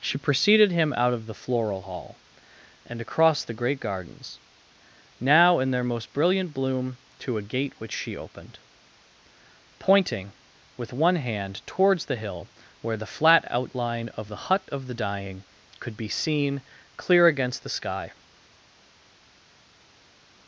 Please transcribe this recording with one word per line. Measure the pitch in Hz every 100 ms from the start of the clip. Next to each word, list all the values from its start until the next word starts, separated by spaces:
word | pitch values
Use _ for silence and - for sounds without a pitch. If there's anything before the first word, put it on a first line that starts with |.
She | - 151
preceded | - 139 - 214 208
him | 170 156 123
out | 123
of | 120 110
the |
"floral | 104 - 120 110 95
hall," | 95 90 - - _ - - - - - -
and | 117
across | 113 - 160 147
the | -
great | 110 120 139
gardens, | 110 95 87 - - - _ _ _ _ - - _ _
now | 127 156 175 165
in | 131
their | 127
most | 123 120 -
brilliant | 143 170 190 180
bloom | 139 131 131 127 123 _ _
to | - 110
a |
gate | 101 127 139 -
which | 113
she | - - 87
opened, | 78 - 95 - _ _ _ _ _ _ _ - - _ _ _
pointing | - 196 185 104 101 - _ _ _
with | - 117
one | 127 165 180
hand | 123 104 98 104 -
towards | - 196 185
the | -
hill | 120 107 90 92 - - _
where | 117 110
the |
flat | 107 - 160 165 -
outline | 123 127 123 120 117 117 -
of | 107
the | 104 -
"hut | 190 -
of | 139 131
the |
dying" | 117 104 101 98 95 - _ _ -
could | - 107
be | 110
seen | - - 151 143 139 - - - -
clear | - 180 175
against | 143 127 -
the | -
sky. | - 101 95 87 - - - - _ _ _ _ _ _ _ _ _ _ _ _ _ _ _ _ _ _ _